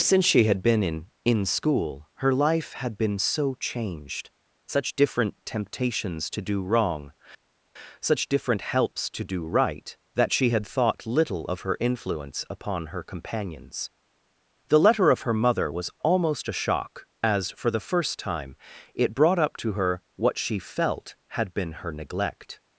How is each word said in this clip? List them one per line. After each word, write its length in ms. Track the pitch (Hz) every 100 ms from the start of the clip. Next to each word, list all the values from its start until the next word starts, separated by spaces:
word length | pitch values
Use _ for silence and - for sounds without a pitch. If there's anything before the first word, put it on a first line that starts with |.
Since 240 | - 190
she 200 | 180 131
had 180 | 110 95
been 180 | 117 113
in 240 | 92 80 85 _
in 200 | 120 113
school 640 | 95 - 151 131 80 71 -
her 180 | - 131
life 400 | 131 147 165 147
had 240 | - 123 107
been 220 | 110 101
so 340 | - - 143 131
changed, 720 | - 117 110 80 71 - - _ _ _ -
such 280 | 143 -
different 400 | - 139 - 107 -
temptations 840 | - 110 101 - 127 - 98 80 -
to 100 | -
do 220 | 95 101
wrong, 480 | 92 117 98 76 71 _ - - _ _ _ - - -
such 280 | - 151 -
different 340 | 139 - 104
helps 460 | - 131 117 - -
to 120 | -
do 220 | 92 92 82
right, 500 | 107 117 76 - - _ -
that 180 | 110
she 160 | - 127
had 160 | 113 101
thought 400 | - 117 - 113
little 400 | 131 160 90 -
of 160 | 90
her 160 | 95 -
influence 640 | 120 123 95 80 71 - -
upon 380 | 101 - 92 80
her 160 | 87
companions. 880 | - 87 - 110 98 71 62 - - _ _ _ _ _ _ _ _
The 140 | 151
letter 300 | 196 226 175
of 100 | 123
her 120 | 127
mother 380 | 110 123 92 80
was 200 | 82 87 _
almost 480 | 151 185 165 147 -
a 100 | 98
shock, 480 | - 80 - - - _
as, 300 | 110 101 92
for 180 | - 123
the 160 | 107 -
first 320 | 175 160 -
time, 380 | - 82 67 65 - - -
it 200 | - 120
brought 260 | 110 156 180
up 180 | 151 -
to 160 | 113
her 280 | 101 92 90 _ -
what 220 | 113 -
she 200 | - 104
felt 580 | - - 160 80 - - _
had 220 | - 104
been 300 | - 85 80
her 80 | 87
neglect. 680 | 76 76 90 95 - - - _